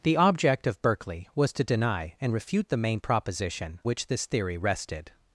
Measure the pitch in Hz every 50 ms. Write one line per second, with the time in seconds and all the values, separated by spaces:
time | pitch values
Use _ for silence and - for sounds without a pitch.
0 | - 160 160 151 175 196 190 156 - 143 131 - - 131 101 _ - - 92 -
1 | - 95 85 82 90 - _ 143 143 135 - - 135 - 127 110 113 117 104 87
2 | 80 80 - _ 139 123 113 113 - - - 202 208 _ - 117 113 113 113 104
3 | - - 120 110 _ - 90 - 98 87 - - 87 80 80 87 - 120 120 -
4 | - _ 131 - - - - 117 98 90 87 85 92 104 95 - - - 82 78
5 | 80 - _ _ _ _